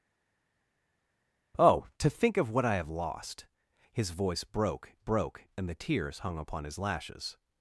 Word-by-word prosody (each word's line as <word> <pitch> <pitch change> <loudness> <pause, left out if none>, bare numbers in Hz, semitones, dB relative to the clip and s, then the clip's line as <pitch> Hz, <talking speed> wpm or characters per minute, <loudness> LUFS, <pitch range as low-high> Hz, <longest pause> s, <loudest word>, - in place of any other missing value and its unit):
Oh! - - +8
to 150 - +5
think 235 +5 +2
of 170 -11 +3
what 130 +2 +3
I 115 - +4
have 85 -4 -3
lost!' 85 +2 -6 0.5
his 115 -8 -1
voice 85 -2 -1
broke 105 +1 -2
broke, - - -2
and 95 -3 -4
the 85 - -6
tears 70 0 -2
hung 85 -5 -5
upon 75 0 -7
his 75 - -9
lashes. - - -4
90 Hz, 150 wpm, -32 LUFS, 80-115 Hz, 0.5 s, Oh